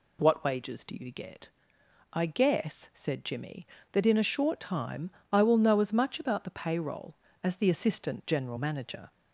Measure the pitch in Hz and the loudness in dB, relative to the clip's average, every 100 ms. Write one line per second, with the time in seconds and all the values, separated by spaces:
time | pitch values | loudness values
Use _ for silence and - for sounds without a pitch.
0 | _ - 151 - 143 131 123 117 - - | _ 4 4 4 -2 -2 -6 -10 -10 -12
1 | 127 - 92 - - _ _ _ _ _ | -10 -12 -14 -14 -20 _ _ _ _ _
2 | _ 165 170 - 269 - 156 - - - | _ -2 -2 4 4 4 -2 -12 -18 -8
3 | - 131 - 120 127 - - - _ 202 | -4 -4 -6 -8 -8 -14 -18 -20 _ 2
4 | 214 214 208 - 285 330 - 165 - - | 4 4 2 0 0 -2 -4 -4 -4 -6
5 | 175 _ _ 202 214 233 220 208 208 220 | -8 _ _ 4 6 6 6 4 2 0
6 | 269 - 285 202 - - 170 170 151 - | 0 -4 -4 -4 -6 -8 -4 -4 -4 -8
7 | - - _ _ 185 180 196 165 226 - | -12 -18 _ _ -4 2 2 4 0 0
8 | - - - 151 127 117 147 147 120 - | -6 -6 -2 -2 0 -4 -2 -4 -6 -12
9 | 104 _ _ | -14 _ _